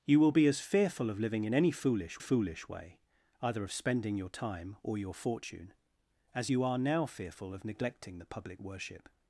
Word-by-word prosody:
You 145 Hz, +1 st, +8 dB
will 155 Hz, 0 st, +8 dB
be 155 Hz, -1 st, +8 dB
as 140 Hz, 0 st, +4 dB
fearful 185 Hz, -, +2 dB
of 105 Hz, -1 st, -6 dB
living 110 Hz, -1 st, 0 dB
in 110 Hz, +2 st, -1 dB
any 160 Hz, +5 st, +6 dB
foolish 110 Hz, -, -1 dB
foolish 105 Hz, -11 st, -1 dB
way, -, -, -13 dB, 0.4 s
either 120 Hz, -4 st, -1 dB
of 95 Hz, -, -7 dB
spending 115 Hz, -5 st, 0 dB
your 95 Hz, -2 st, -6 dB
time 95 Hz, -2 st, -7 dB
or 110 Hz, -, -4 dB
your 95 Hz, -2 st, -6 dB
fortune, 120 Hz, -2 st, -6 dB, 0.6 s
as 125 Hz, +1 st, -2 dB
you 130 Hz, -1 st, +3 dB
are 130 Hz, -1 st, +1 dB
now 150 Hz, +4 st, +2 dB
fearful 95 Hz, -2 st, -10 dB
of 95 Hz, +2 st, -12 dB
neglecting 105 Hz, -5 st, -6 dB
the 85 Hz, -, -16 dB
public 90 Hz, +1 st, -12 dB
worship. 95 Hz, -1 st, -10 dB
110 Hz, 195 wpm, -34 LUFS, 95-130 Hz, 0.6 s, You